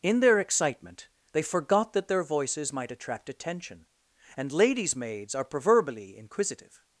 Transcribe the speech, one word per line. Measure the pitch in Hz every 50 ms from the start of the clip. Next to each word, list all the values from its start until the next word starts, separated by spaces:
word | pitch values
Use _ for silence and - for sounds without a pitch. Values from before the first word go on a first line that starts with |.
In | - 180 226 247
their | 254 247 220 -
excitement | 220 - - - 170 147 120 _ - 87 90 - - _ _ _ _ _
they | - 156 156
forgot | - - 175 147 - 196 208 226 226 -
that | 202 190
their | - 190 185 170
voices | 143 151 147 139 131 - 151 147 123 135
might | 135 123 120
attract | 120 _ - - 120 107 _ -
attention, | 131 _ - 165 175 175 - - 98 85 80 _ _ _ _ _ _ _ _ - -
and | - 131 139
ladies' | 139 165 214 254 269 247 196 - -
maids | 131 120 113 110 104 104 104 -
are | 135 131
proverbially | - - 143 131 190 233 233 180 143 120 110 101 95 98
inquisitive. | 107 110 107 - - 202 - 117 - - _ - _ _ _ _ _